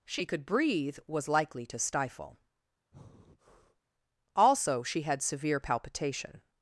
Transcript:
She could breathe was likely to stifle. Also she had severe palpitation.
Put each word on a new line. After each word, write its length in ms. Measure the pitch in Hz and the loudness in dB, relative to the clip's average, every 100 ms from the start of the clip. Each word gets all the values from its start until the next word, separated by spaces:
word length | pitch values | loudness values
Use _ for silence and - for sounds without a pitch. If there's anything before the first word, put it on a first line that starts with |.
She 200 | - - | -6 -6
could 220 | 180 165 | -2 -4
breathe 540 | 139 220 311 180 139 - - | 0 2 2 2 -2 -6 -4
was 200 | 156 143 | -4 2
likely 380 | 151 156 131 120 | 2 2 -6 -8
to 120 | 120 | -6
stifle. 580 | - 147 131 - 71 - _ _ _ _ _ - - - - - _ - _ _ _ _ _ _ _ - | -2 -2 -2 -6 -14 -16 _ _ _ _ _ -20 -20 -20 -20 -20 _ -20 _ _ _ _ _ _ _ 6
Also 460 | 233 277 - 127 | 6 6 2 -2
she 200 | 123 170 | -2 -4
had 200 | 151 139 | -2 -2
severe 380 | - 143 151 143 | -2 -2 0 -2
palpitation. 840 | - 120 - - 147 135 - - _ _ | 0 -2 -2 -4 -4 -4 -10 -16 _ _